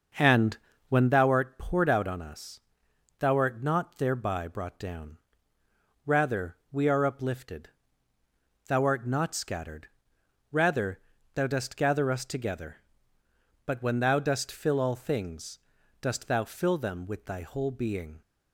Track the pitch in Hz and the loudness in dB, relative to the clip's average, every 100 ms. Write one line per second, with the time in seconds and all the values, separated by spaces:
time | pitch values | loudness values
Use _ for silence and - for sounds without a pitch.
0 | _ - 143 123 110 - _ _ _ 127 | _ 2 6 6 4 -2 _ _ _ 2
1 | 127 135 135 131 131 - - 180 165 113 | 4 6 6 4 0 -8 -4 0 4 2
2 | 95 92 78 76 - - _ _ _ _ | 0 -6 -10 -14 -18 -20 _ _ _ _
3 | _ _ 135 135 131 113 139 165 170 - | _ _ 2 2 2 0 0 0 -2 -2
4 | 131 127 104 92 85 101 87 _ 95 85 | -2 0 -2 -4 -4 -6 -8 _ -8 -8
5 | 78 80 _ _ _ _ _ _ _ _ | -12 -16 _ _ _ _ _ _ _ _
6 | 143 147 147 107 87 - _ 139 143 139 | 0 2 2 -2 -4 -12 _ 0 2 4
7 | 139 135 131 127 - 78 - _ _ _ | 2 0 -6 -6 -8 -14 -14 _ _ _
8 | _ _ _ _ _ _ - 131 139 135 | _ _ _ _ _ _ -2 2 2 0
9 | 120 135 165 - - 87 80 78 - _ | 0 -2 -2 -4 -6 -6 -8 -14 -18 _
10 | _ _ _ _ _ 147 170 139 98 87 | _ _ _ _ _ 2 2 2 -2 -6
11 | _ _ _ - 135 135 - - 143 143 | _ _ _ -4 -2 -2 -4 0 2 2
12 | 135 127 - 131 117 87 80 - _ _ | 0 -2 -6 -6 -6 -6 -10 -14 _ _
13 | _ _ _ _ _ _ - 127 123 120 | _ _ _ _ _ _ -8 -4 0 2
14 | 123 143 143 135 - - 156 139 127 123 | 4 4 2 -2 -4 -4 0 2 0 -2
15 | - 135 90 80 - - _ _ _ _ | -2 -2 -2 -10 -16 -18 _ _ _ _
16 | 131 - - 120 110 - 175 175 113 87 | -6 -4 0 -2 0 -2 0 0 -2 -6
17 | 92 107 - 95 85 139 135 127 117 98 | -8 -10 -8 -10 -8 -6 -6 -4 -4 -4
18 | 80 78 _ _ _ | -8 -16 _ _ _